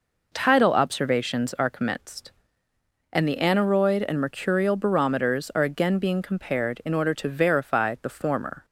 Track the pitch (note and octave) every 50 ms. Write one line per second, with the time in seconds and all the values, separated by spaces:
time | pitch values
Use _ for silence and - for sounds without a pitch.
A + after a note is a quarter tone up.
0 | _ _ _ _ _ _ _ - - B3 C4+ C4+ A#3 F#3 - F#2+ C#3 - - -
1 | D3 C3 B2+ A#2+ A#2+ - - B2 A#2+ B2 - - C3+ B2+ - - B2 A2 G2 -
2 | _ - - - _ - _ _ _ _ _ _ _ _ _ _ _ _ _ _
3 | _ _ - D#3+ D#3+ D3+ C#3+ - E3 F3 F#3 G3+ G3+ G3 G3 G3 G3 G3 G3 G3+
4 | G#3 - D#3 D3 C3+ C#3 - - - G3 F#3 F#3 F#3+ G3+ G3+ G3 G3+ G#3 F#3+ E3
5 | C#3+ C3+ C3+ C3 B2+ B2 B2+ C3+ D3 - - D#3 D3 C#3+ D3 - E3+ F3+ F#3+ F#3+
6 | F#3+ F#3 F#3 F#3 F#3 - F#3+ F#3 - - C#3 B2+ A#2 A#2 A#2+ - - D#3+ D#3+ D#3+
7 | D#3 D#3 D#3 - - C#3+ C#3 C#3 E3 F3 E3 C#3+ C3+ - - A#2 A2 A2 A2 -
8 | - B2 - - - D3+ C#3+ A2+ D#2 C2+ - - _ _